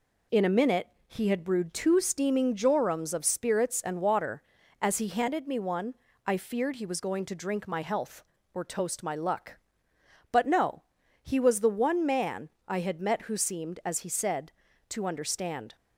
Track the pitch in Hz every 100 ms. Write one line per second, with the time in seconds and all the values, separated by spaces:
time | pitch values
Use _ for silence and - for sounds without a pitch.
0 | _ _ _ 220 190 196 277 180 - _
1 | _ - 208 196 170 180 170 - 320 349
2 | 370 - 277 262 254 208 247 302 220 160
3 | 160 170 - - 240 214 247 - 175 180
4 | 196 214 151 120 _ _ _ _ 202 196
5 | 214 180 254 311 277 254 185 175 214 -
6 | _ _ - 190 - 240 262 262 196 180
7 | 196 190 185 180 175 208 196 165 156 202
8 | 123 - _ _ _ 180 170 - 175 -
9 | 160 151 170 170 - - _ _ _ _
10 | _ - _ - 254 349 190 - _ _
11 | _ _ - 269 247 214 220 202 262 349
12 | 302 262 180 101 151 _ - 185 180 160
13 | 196 233 - 208 - 175 160 175 180 165
14 | 175 - 208 151 156 _ _ _ _ 226
15 | 190 151 156 - 180 147 107 - _